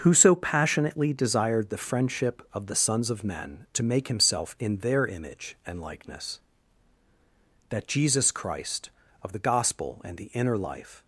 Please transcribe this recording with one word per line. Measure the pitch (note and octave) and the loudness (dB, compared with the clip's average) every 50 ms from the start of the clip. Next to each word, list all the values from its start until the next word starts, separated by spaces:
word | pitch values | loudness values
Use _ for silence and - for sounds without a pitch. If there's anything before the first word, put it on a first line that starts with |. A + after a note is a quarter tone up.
Who | - E3+ F3 | 8 8 8
so | - - G3 F3 | 10 8 8 8
passionately | E3 - - - D3 D3 D3+ - D#3 D3 D3+ - D3+ D3 D3+ C#3+ | 6 2 0 2 2 2 2 2 0 0 0 0 -2 -2 -2 0
desired | C3 C3 A#2 G#2+ A2 G#2+ A2+ A2+ A2+ G#2+ G#2 | 0 -2 0 2 2 2 2 0 0 -2 -2
the | G#2+ | -8
friendship | - - - C3 B2 C3 B2 - - C3 B2 - - - _ - | -10 -6 -4 0 0 0 0 -2 -2 -4 -4 -4 -6 -20 _ -10
of | G#2 G2+ | -10 -8
the | F#2+ - - | -4 0 0
sons | - - A2 A2+ A#2 A2 | 2 2 2 0 0 -2
of | A#2+ G2+ G#2+ | -4 -4 -4
men | G2+ F2 D#2 D2+ C#2+ C#2+ - - _ | -6 -6 -6 -10 -12 -14 -18 -20 _
to | _ - | _ -2
make | A2+ A2+ B2 C3+ C3 | 0 2 2 0 0
Himself | - B2+ G#2 - - G#2+ E2 E2 - - _ | -2 0 2 2 2 2 0 -4 -6 -8 _
in | A#2 G#2 G#2 F#2+ | -2 -2 -2 0
their | G#2 A#2+ C3 C#3 C3 | 0 0 2 2 2
image | G#2+ F#2+ E2+ D#2 C#2+ - - - - - _ _ | 0 -2 -10 -12 -12 -14 -14 -16 -18 -18 _ _
and | F2 F2 F2 | -12 -10 -10
likeness, | D#2+ D#2 D2+ - - - D2 - - - - - _ _ _ _ _ _ _ _ _ _ _ _ _ _ _ _ _ _ _ _ _ _ _ _ _ _ | -10 -10 -12 -14 -14 -16 -14 -12 -12 -12 -14 -14 _ _ _ _ _ _ _ _ _ _ _ _ _ _ _ _ _ _ _ _ _ _ _ _ _ _
that | A2+ G#2+ - - | -6 -6 -6 -2
Jesus | - C#3 D3 D3 B2+ C#3 B2 - | 0 2 2 2 2 2 2 0
Christ, | - - - G2 D#2 C#2+ - - - - - - _ _ _ _ _ _ - | -2 -2 -6 -6 -6 -6 -6 -8 -8 -8 -10 -14 _ _ _ _ _ _ -12
of | F#2 | -10
the | F#2 - - | -8 -2 0
Gospel | C3 A#2+ B2 A#2 - - - D#2 C2 - - - | 2 2 2 2 0 -2 -2 -6 -8 -8 -10 -12
and | F#2 F2 | -12 -12
the | E2+ G2+ - | -12 -14 -6
inner | - A#2+ B2 B2+ A#2 | -2 0 0 2 2
life. | G2+ F#2 D2 C2+ B1 - - - - _ | 0 -2 -4 -6 -10 -14 -18 -20 -20 _